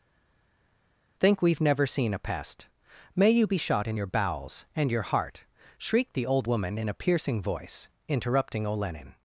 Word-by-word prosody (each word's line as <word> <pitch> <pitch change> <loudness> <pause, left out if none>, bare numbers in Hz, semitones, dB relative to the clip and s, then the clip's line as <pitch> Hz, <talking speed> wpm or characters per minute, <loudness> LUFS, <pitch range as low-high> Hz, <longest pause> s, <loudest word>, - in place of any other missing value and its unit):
Think 195 0 +5
we've 170 -3 +4
never 145 -2 +3
seen 120 -7 +1
a 95 - -4
pest! - - -6 0.5
May 200 +4 +7
you 230 -2 +5
be 195 - +1
shot 105 -8 0
in 110 0 -3
your 100 -2 -3
bowels 90 - -2
and 145 -5 +1
your 115 -2 0
heart!' - - -3 0.3
shrieked 240 +3 +1
the 125 -3 -2
old 135 -2 +1
woman 105 -4 -1
in 110 -1 -3
a 105 - -3
piercing 145 - 0
voice, - - -3 0.2
interrupting 125 -5 0
Olenin. 100 - -5
120 Hz, 170 wpm, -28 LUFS, 105-155 Hz, 0.5 s, May